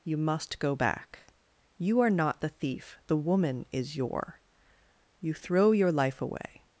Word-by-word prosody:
"You 160 -2 -3
must 155 +1 -2
go 140 -1 0
back. - - -2 0.6
You 215 +8 +2
are 240 -1 +6
not 160 -7 +1
the 155 - -2
thief. 150 -3 -7
The 160 - +2
woman 155 -5 +1
is 130 +3 -4
your. 130 -4 -5 0.8
You 160 - -3
throw 185 +6 +4
your 195 -4 +5
life 135 -4 0
away. - - -8
155 Hz, 160 wpm, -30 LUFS, 140-180 Hz, 0.8 s, are